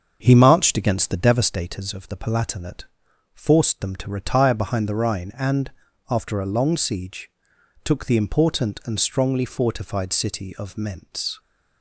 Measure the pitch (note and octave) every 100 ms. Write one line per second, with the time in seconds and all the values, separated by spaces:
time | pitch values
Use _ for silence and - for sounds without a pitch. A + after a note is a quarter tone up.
0 | _ _ A#2 B2 C3 E3 - A2+ G2+ F#2+
1 | - F#2 A#2+ A#2+ - F#2 F2 - G2 F#2+
2 | - G2 - A2+ A#2 G2 F2 - - _
3 | _ _ _ _ - D#3+ D#3 - G2 F#2+
4 | - G2+ - C3 C3+ A2+ G#2 A#2 G#2 G#2
5 | A#2 G2 F2+ - C3+ C#3 C3 - _ _
6 | _ A#2 - G#2 F#2+ G#2+ C#3+ E3 - G2+
7 | F#2 - - _ _ _ _ _ - D3
8 | - A2 G#2 - D#3+ - A2+ - - G#2+
9 | - - C3 C3 B2 - A#2+ - G#2 G2+
10 | F#2 - A2 - F#2+ - G2+ - G#2 E2+
11 | _ - - - _ _ _ _